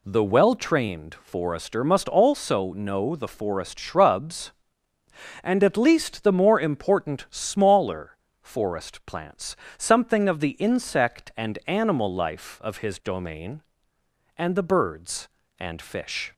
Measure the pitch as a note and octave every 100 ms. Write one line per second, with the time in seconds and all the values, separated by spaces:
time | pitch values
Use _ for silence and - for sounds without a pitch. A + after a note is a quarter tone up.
0 | G2+ A2 G2+ A#2 G#3 B3+ - D#3 A2 E2
1 | D#2 - _ F#2 F2 E2 - A2+ C#3 F#3+
2 | - E3+ B3+ C#4+ - A2+ F#2+ F#2+ G2+ G2
3 | A2 E3 A2 - G#2 G2 F2 - - F3
4 | F#3 F#2+ D#3 - - _ _ _ _ _
5 | _ - - - - F#3+ G3 G#3+ C4 E4
6 | - - G#3 F#3 G3 G#3+ D3+ C#3+ - G3
7 | - C#3 - - - G3+ G3 G3+ B2+ D#2+
8 | - _ _ _ - B2+ G2 E2 - -
9 | - E2+ D2+ - - - - - - A#3
10 | A#3+ G#3+ G3+ D#3 C#3+ - G#3 B3 - C#3+
11 | A#2+ - - - A2 G2+ - G3 A3 D3+
12 | G2+ F#2 D#2+ D#2+ - - A2 - G#2+ F#2
13 | - F#2 F2 D#2 F2 D3+ _ _ _ _
14 | _ _ _ - F3 F#3 E3+ F#3 F#2+ D#2
15 | F2 - - _ _ _ F2+ E2 - F#2+
16 | - - -